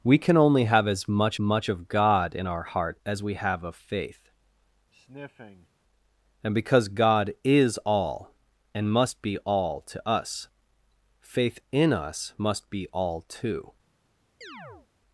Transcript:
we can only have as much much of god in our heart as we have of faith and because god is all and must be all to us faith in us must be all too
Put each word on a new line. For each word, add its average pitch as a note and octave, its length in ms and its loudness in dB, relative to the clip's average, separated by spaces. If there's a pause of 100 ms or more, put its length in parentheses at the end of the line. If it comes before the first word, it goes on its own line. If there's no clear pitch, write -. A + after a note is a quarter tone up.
we C3 140 6
can E3+ 180 2
only D3 300 6
have G#2+ 220 4
as G2 200 -4
much G#2 300 0
much G#2+ 300 0
of F2 220 -6
god G#2 460 2
in F#2 120 -4
our E2+ 160 -4
heart E2 420 -4
as G2+ 180 -6
we G2+ 120 -4
have F#2 300 -4
of E2 100 -10
faith - 560 -8 (2000)
and G#2+ 120 -2
because A2+ 320 2
god G#2 460 2 (100)
is C3+ 360 4
all F#2+ 540 -2 (400)
and G#2+ 200 -2
must A#2+ 280 0
be G2+ 180 -4
all F#2 480 -2
to - 200 -14
us - 400 -4 (720)
faith - 400 -4 (140)
in D#3 180 4
us - 460 -6
must G#2+ 340 -4
be F#2+ 220 -6
all F2 340 -4
too - 460 -8 (1400)